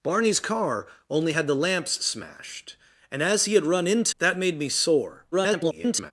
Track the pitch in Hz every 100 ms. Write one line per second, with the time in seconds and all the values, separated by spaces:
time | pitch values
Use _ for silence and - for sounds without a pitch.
0 | 139 196 226 190 - 220 180 110 - -
1 | _ 151 165 156 147 139 175 185 - -
2 | - 113 80 73 - - - - _ _
3 | _ 135 165 208 208 170 151 180 170 220
4 | 220 - 175 185 185 156 143 - - 151
5 | 98 - _ 180 190 214 165 - 247 208
6 | -